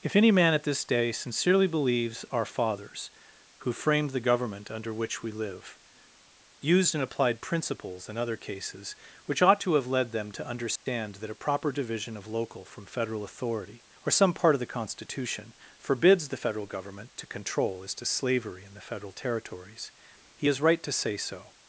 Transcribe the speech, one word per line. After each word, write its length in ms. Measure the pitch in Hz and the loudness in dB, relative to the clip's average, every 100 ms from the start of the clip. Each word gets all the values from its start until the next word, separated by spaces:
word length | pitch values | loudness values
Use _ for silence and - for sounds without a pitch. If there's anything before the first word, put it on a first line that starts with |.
If 140 | 156 | 4
any 160 | 208 220 | 6 8
man 240 | 196 170 | 8 6
at 80 | 156 | 4
this 200 | - 135 | 2 -2
day 280 | - 120 117 | 0 2 2
sincerely 560 | 113 123 - 175 190 190 | -2 -6 0 4 4 4
believes 580 | 156 135 120 117 113 - | 2 2 2 0 -4 -4
"our 140 | 123 | -2
fathers, 640 | 107 - 113 101 101 - - - - - - _ | -2 0 0 0 -6 -12 -14 -18 -20 -20 -20 _
who 120 | 127 | -4
framed 380 | 117 151 151 147 | 0 2 2 0
the 180 | 131 117 | 0 2
government 440 | 120 120 98 104 | 2 2 -6 -10
under 240 | 110 113 | -8 -6
which 260 | 110 113 - | -4 -4 -4
we 100 | 113 | -6
live," 460 | 107 107 92 - - - - - - _ - _ - | -4 -6 -6 -14 -20 -20 -20 -20 -20 _ -20 _ -6
used 360 | 139 185 185 | 4 4 4
and 80 | 151 | 0
applied 360 | 131 - 127 - | -4 2 2 2
principles, 720 | - 165 - 139 101 92 - | -2 -4 -2 -6 -6 -10 -8
in 80 | 110 | -4
other 180 | 120 | -4
cases, 600 | 113 - 98 - - 101 - - - - | -4 -6 -8 -8 -10 -14 -16 -20 -14 -4
which 160 | 147 | 4
ought 160 | 180 202 | 6 6
to 160 | 190 | 4
have 100 | 151 | 2
led 260 | 127 131 120 | 4 0 0
them 200 | 110 104 | -2 -4
to 160 | - - | -8 -6
understand 680 | 120 117 - - 123 107 | -4 -4 -4 -4 -4 -4
that 140 | 95 104 | -8 -10
a 140 | 110 | -4
proper 280 | - 143 151 | -2 0 0
division 460 | 135 117 113 120 110 | -2 -2 -4 -4 -8
of 100 | 101 | -4
local 380 | 113 117 101 | -4 -4 -8
from 220 | 92 - 98 | -14 -16 -8
Federal 360 | - 113 110 | -4 -2 -2
authority, 600 | 104 - 120 113 95 117 _ - | -6 -4 -2 -2 -6 -14 _ -6
or 80 | - | 0
some 220 | - 190 | 4 4
part 220 | 175 165 | 6 6
of 40 | 139 | 6
the 60 | |
Constitution, 880 | 120 123 107 - 110 - 123 - 104 - - - | 0 -4 -6 -8 -8 -6 -6 -6 -10 -20 -20 -14
forbids 520 | - 127 165 196 147 | -2 4 6 6 2
the 80 | - | -4
Federal 280 | 117 107 | -2 -2
Government 500 | 104 98 95 101 117 - | -6 -8 -8 -14 -14 -14
to 100 | - | -12
control 560 | - 101 - 117 95 | -8 -4 0 0 -2
as 100 | 95 | -8
to 120 | - | -6
slavery 580 | 120 - 127 127 110 92 | -4 -2 0 0 -2 -12
in 100 | 98 | -16
the 80 | 101 | -18
Federal 300 | - 110 98 | -10 -10 -10
Territories, 800 | - 127 117 - 92 95 110 - - - - - | -6 -4 -4 -4 -12 -14 -16 -16 -18 -20 -20 -20
he 140 | - 147 | -2 0
is 140 | 131 | 4
right 200 | 156 170 | 2 2
to 120 | - | 0
say 240 | - 117 104 | -4 -2 -4
so. 340 | - 92 - _ | -8 -12 -16 _